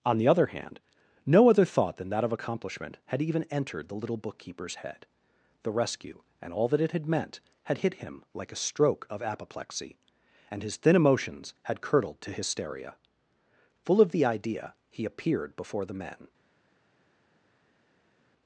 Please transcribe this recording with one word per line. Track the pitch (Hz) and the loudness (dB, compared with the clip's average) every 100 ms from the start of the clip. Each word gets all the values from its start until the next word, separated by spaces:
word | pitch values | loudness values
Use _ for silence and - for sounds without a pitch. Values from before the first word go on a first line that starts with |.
On | 123 110 | 0 2
the | 117 | 4
other | 175 147 | 4 2
hand, | 71 73 - _ _ _ _ | -2 -12 -18 _ _ _ _
no | - 175 247 | 4 8 10
other | 208 | 8
thought | 180 - 92 - | 6 4 2 -2
than | 92 | -4
that | 104 | -2
of | 117 | 0
accomplishment | 113 - 117 95 - 76 - - | -2 -4 -6 -8 -10 -12 -14 -6
had | 135 | -4
even | 160 160 - | 0 -2 -2
entered | 143 131 82 73 | -4 -4 -8 -8
the | 101 | -8
little | 110 113 | -6 -6
bookkeeper's | 107 - - 90 90 - | -6 -12 -16 -12 -12 -10
head. | 71 - - _ _ _ _ _ | -12 -14 -20 _ _ _ _ _
The | 113 | -4
rescue | 107 113 - 78 - _ _ | -2 -2 -4 -14 -18 _ _
and | 85 | -8
all | 87 120 | -2 0
that | 147 | 2
it | 160 | 0
had | 170 151 | -2 0
meant | 160 - - _ _ | -2 -2 -12 _ _
had | - 143 | -6 -2
hit | 190 - | -2 -4
him | - 69 _ | -14 -14 _
like | 92 95 | -12 -10
a | - | -8
stroke | - - 147 92 - | -8 2 2 2 -8
of | 104 | -8
apoplexy, | 113 107 - - - - 65 - _ _ _ _ _ | -6 -8 -10 -12 -10 -12 -12 -18 _ _ _ _ _
and | 101 | -8
his | 107 - | -8 2
thin | 156 180 | 4 6
emotions | 147 135 - 71 - _ | 6 4 0 -12 -16 _
had | - 117 | -8 -6
curdled | - 147 95 73 | 2 0 0 -10
to | 101 | -10
hysteria. | 98 98 - 82 67 65 - _ _ _ _ _ _ _ _ | -8 -6 -6 -8 -10 -12 -16 _ _ _ _ _ _ _ _
Full | - 196 | 0 6
of | 190 | 6
the | 180 127 | 6 2
idea | 113 110 101 - _ _ | 0 -4 -6 -8 _ _
he | - | -8
appeared | 107 - 165 117 73 - | -8 -4 -2 -2 -4 -10
before | - 107 95 | -8 -6 -6
the | 95 | -8
men. | 80 73 - _ _ _ _ _ _ _ _ _ _ _ _ _ _ _ _ _ _ _ _ _ | -12 -14 -20 _ _ _ _ _ _ _ _ _ _ _ _ _ _ _ _ _ _ _ _ _